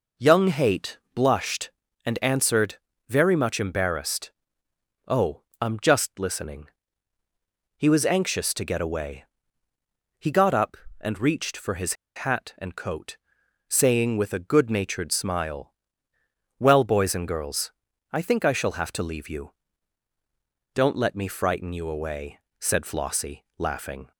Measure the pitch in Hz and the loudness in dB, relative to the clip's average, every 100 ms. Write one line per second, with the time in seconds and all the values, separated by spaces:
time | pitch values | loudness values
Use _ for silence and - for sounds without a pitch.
0 | _ _ 127 175 190 139 127 90 - - | _ _ 6 8 6 4 2 2 -4 -16
1 | _ - 131 110 - - - _ _ _ | _ 0 2 2 0 -8 -10 _ _ _
2 | - 113 127 135 - 113 104 - _ _ | -6 -2 0 0 2 2 0 -4 _ _
3 | _ 131 175 175 117 - 98 95 92 78 | _ 2 4 4 0 -2 -2 0 0 -2
4 | - - - _ _ _ _ _ _ _ | -4 -8 -10 _ _ _ _ _ _ _
5 | - 127 87 69 _ _ 117 110 - 139 | -2 0 0 -2 _ _ -4 0 4 4
6 | - - 95 - 80 73 73 _ _ _ | 2 -4 -6 -4 -10 -12 -18 _ _ _
7 | _ _ _ _ _ _ _ _ 151 151 | _ _ _ _ _ _ _ _ 2 4
8 | 131 185 185 - - - 98 87 82 80 | 4 2 0 -2 -4 -4 -4 -2 -2 -4
9 | 73 67 _ _ _ _ _ _ _ _ | -6 -10 _ _ _ _ _ _ _ _
10 | _ _ 156 185 196 123 107 - - - | _ _ 0 4 4 4 0 -4 -18 -10
11 | 107 98 131 165 - - - 92 90 - | -8 -2 -2 -2 -6 -8 -8 -4 -4 -6
12 | _ - 135 127 - - 92 - - 78 | _ -8 -4 -4 -6 -12 -12 -8 -8 -8
13 | - - _ _ _ _ _ - 131 117 | -10 -20 _ _ _ _ _ 2 4 4
14 | 117 110 101 95 87 151 120 107 95 - | 2 0 -2 -4 4 4 4 -2 -2 -6
15 | 82 - 101 87 80 73 - _ _ _ | -4 -4 -2 -2 -4 -6 -12 _ _ _
16 | _ _ _ _ _ _ 131 139 110 104 | _ _ _ _ _ _ 6 6 6 2
17 | 95 95 85 82 73 - - _ _ _ | 2 -2 -4 -6 -6 -6 -8 _ _ _
18 | _ 143 165 233 151 131 104 87 82 - | _ -6 0 2 2 0 -2 -4 -6 -4
19 | 82 78 - 76 69 _ _ _ _ _ | -6 -6 -8 -10 -10 _ _ _ _ _
20 | _ _ _ _ _ _ _ - 135 - | _ _ _ _ _ _ _ 0 0 2
21 | 117 101 98 - 92 90 87 87 80 78 | -2 -2 -8 -2 -2 0 -4 -6 -6 -6
22 | 78 73 73 - _ _ - 87 - 78 | -6 -6 -10 -16 _ _ -2 -2 -2 -6
23 | 69 - 73 71 _ - 82 67 - 67 | -4 -4 -6 -12 _ -6 -6 -4 -10 -12
24 | 67 | -14